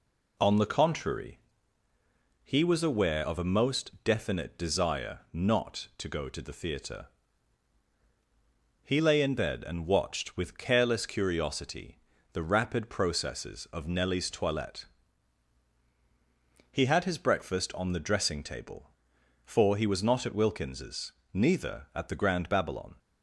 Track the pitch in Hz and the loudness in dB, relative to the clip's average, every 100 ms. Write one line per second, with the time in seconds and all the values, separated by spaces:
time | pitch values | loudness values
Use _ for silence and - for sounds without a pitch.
0 | _ _ _ _ 101 104 104 - 160 151 | _ _ _ _ 4 6 2 4 4 2
1 | - 58 53 - _ _ _ _ _ _ | -4 -4 -6 -16 _ _ _ _ _ _
2 | _ _ _ _ _ 135 170 165 160 110 | _ _ _ _ _ 2 4 2 2 4
3 | 90 78 76 85 90 98 123 127 - - | 4 2 -2 -2 2 4 4 0 -8 -4
4 | - 107 - 92 67 - 85 87 85 71 | 0 0 0 -4 -4 -6 -4 0 0 0
5 | 55 - _ 82 95 107 - - - - | -4 -10 _ -2 2 2 0 -12 -14 -12
6 | 76 76 67 73 71 - 85 69 - 52 | -8 -6 -6 -8 -12 -8 -6 -6 -8 -12
7 | - _ _ _ _ _ _ _ _ _ | -14 _ _ _ _ _ _ _ _ _
8 | _ _ _ _ _ _ _ _ - 143 | _ _ _ _ _ _ _ _ -2 2
9 | 160 151 139 123 85 62 - 85 82 95 | 6 4 4 2 -2 -2 -6 -6 2 2
10 | - - - - 87 - - 123 120 113 | 2 -8 -8 -6 -6 -6 2 4 4 0
11 | - - 95 82 76 - 71 - 60 - | -2 -2 0 2 0 -4 -10 -12 -14 -20
12 | _ _ _ 87 82 104 - 120 - - | _ _ _ -6 2 2 2 -4 -4 0
13 | 92 80 67 58 - 50 - 85 76 87 | 0 0 -4 -8 -12 -14 -10 -8 -4 0
14 | 92 92 - - 87 78 64 - - _ | 0 0 -4 -2 -2 -2 -6 -14 -20 _
15 | _ _ _ _ _ _ _ _ _ _ | _ _ _ _ _ _ _ _ _ _
16 | _ _ _ _ _ _ _ - 127 165 | _ _ _ _ _ _ _ 0 2 2
17 | 185 165 - 95 - 92 - - 92 87 | 0 -2 0 0 0 -4 -4 -4 -2 -2
18 | 76 101 - 73 71 60 - 50 - _ | 0 0 0 -4 -8 -12 -12 -16 -18 _
19 | _ _ _ _ _ - 101 101 110 95 | _ _ _ _ _ 4 4 4 2 2
20 | 107 123 123 101 107 - 71 65 65 - | 2 0 0 0 0 0 -8 -8 -12 -10
21 | - _ _ 92 131 190 64 53 - - | -12 _ _ 0 2 2 -2 -10 -8 -8
22 | - 82 101 90 85 98 85 65 - - | -6 0 0 0 0 0 0 -8 -10 -20
23 | _ _ | _ _